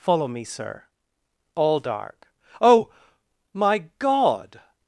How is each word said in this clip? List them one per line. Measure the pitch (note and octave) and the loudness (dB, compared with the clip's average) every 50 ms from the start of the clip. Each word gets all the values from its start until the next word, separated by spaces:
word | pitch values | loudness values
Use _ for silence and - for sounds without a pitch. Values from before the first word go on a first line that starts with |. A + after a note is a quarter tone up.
Follow | - - F3 E3 D3+ | 0 0 0 0 -2
me, | B2 A#2+ A#2+ A2+ | -6 -8 -12 -14
sir. | - - - A2 G#2+ G#2+ G#2+ _ _ _ _ _ _ _ _ _ _ _ _ _ _ _ | -14 -14 -12 -12 -12 -12 -14 _ _ _ _ _ _ _ _ _ _ _ _ _ _ _
All | F3 D#3 D#3 D#3 D3+ | -2 0 0 0 -2
dark. | - C3+ G#2+ G#2 G#2 - - _ - _ _ _ _ _ - - | -4 -6 -8 -8 -10 -14 -18 _ -20 _ _ _ _ _ -6 2
Oh! | - A#3+ A#3+ A3+ - - _ _ _ _ _ _ _ _ _ _ _ _ _ | 6 6 6 6 4 -4 _ _ _ _ _ _ _ _ _ _ _ _ _
my | F#3+ G#3 G3+ G#3+ G#3 D#3+ D#3 _ _ | -2 0 0 0 -2 -4 -12 _ _
God! | C4+ C4+ C4+ C#4 B3+ C#3+ A#2 F#2+ - - - - _ _ _ _ _ | -2 -2 0 2 2 0 0 -2 -8 -18 -20 -20 _ _ _ _ _